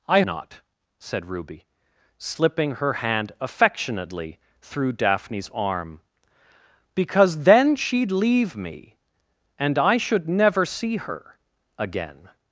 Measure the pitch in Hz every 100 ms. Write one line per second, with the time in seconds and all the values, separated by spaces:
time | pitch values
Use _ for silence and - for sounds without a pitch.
0 | - 190 180 82 - - _ _ _ _
1 | - 104 87 90 80 80 _ _ _ _
2 | _ _ - - 160 160 147 123 143 127
3 | 117 110 107 - 131 - 220 - - 104
4 | 87 87 80 80 _ _ - 143 131 117
5 | 107 98 - 104 - 113 101 92 82 80
6 | _ _ _ _ _ _ _ _ _ -
7 | 180 196 190 156 147 226 277 285 - 247
8 | 240 190 226 247 214 107 90 78 - _
9 | _ _ _ _ _ _ 143 143 160 233
10 | - 214 160 185 214 196 175 - 226 220
11 | - 78 - _ _ _ _ - 104 92
12 | 80 69 90 _ _